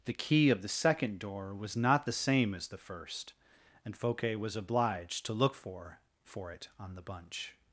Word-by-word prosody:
The 120 - -3
key 150 +1 +5
of 110 -7 +3
the - - -7
second 130 - +2
door 100 0 -9
was 105 +2 -8
not 140 +4 +4
the 120 - -3
same 125 -5 +3
as 90 - -7
the - - -12
first, - - -10 0.5
and 105 - -10
Fouquet 115 -2 -1
was 110 0 -5
obliged 110 -5 -1
to 115 - -3
look 135 +4 +2
for 90 -6 -14 0.2
for - - -11
it - - -13
on 95 -2 -13
the 90 - -15
bunch. 90 -2 -10
110 Hz, 195 wpm, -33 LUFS, 95-125 Hz, 0.5 s, key